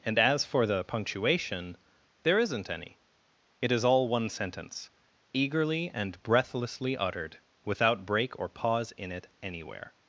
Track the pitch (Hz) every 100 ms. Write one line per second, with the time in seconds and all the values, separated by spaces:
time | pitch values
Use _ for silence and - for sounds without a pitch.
0 | 117 110 113 143 - 135 110 95 - 113
1 | 101 98 110 175 - 92 90 85 _ _
2 | _ _ 160 202 233 117 95 82 - -
3 | _ _ _ _ _ _ 120 120 123 131
4 | 123 117 110 - 95 - - - - _
5 | _ _ _ 131 139 156 156 160 175 110
6 | 101 90 - 117 - 127 120 - 131 131
7 | 92 90 80 - _ _ - 101 113 113
8 | 95 107 127 - - - 117 117 113 -
9 | 92 90 - _ 98 85 73 50 - _